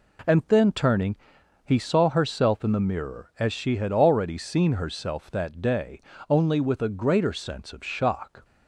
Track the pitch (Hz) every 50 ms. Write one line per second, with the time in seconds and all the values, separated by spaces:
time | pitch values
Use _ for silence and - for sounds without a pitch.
0 | _ _ _ - - - 160 160 - _ 214 220 220 208 - - - 131 117 98
1 | 92 98 104 _ _ _ _ _ _ _ _ _ _ - 135 120 - - - 156
2 | 170 160 131 165 151 - - - 131 113 107 - - 107 107 104 98 95 92 85
3 | 73 67 64 60 - _ _ - 117 113 - - - 131 123 101 104 101 98 110
4 | 139 170 151 110 95 85 82 87 - - - 160 180 170 127 92 87 80 - -
5 | - 92 78 78 - - - 101 87 80 78 85 87 120 127 107 71 62 67 -
6 | _ - - - - _ 147 156 165 160 151 151 135 135 127 - 117 110 101 92
7 | 107 135 175 214 175 113 92 - - - 76 65 - - - - - - - -
8 | 127 123 - - - - _ - _ _ _ _ _